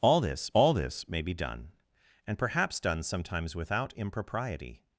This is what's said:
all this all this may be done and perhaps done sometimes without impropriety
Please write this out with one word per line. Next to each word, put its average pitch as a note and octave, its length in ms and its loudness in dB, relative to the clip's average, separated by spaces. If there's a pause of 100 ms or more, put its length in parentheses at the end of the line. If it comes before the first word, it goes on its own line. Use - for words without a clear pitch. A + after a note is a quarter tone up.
all D3 180 8
this D#2 360 -2
all C3+ 180 8
this D#2 380 -2
may E2 120 0
be F2 120 -2
done A#1 380 -6 (540)
and G#2 140 -4
perhaps D3+ 400 0
done E2 240 0
sometimes E2 540 -4
without G#2 360 -2
impropriety G2+ 920 -6 (140)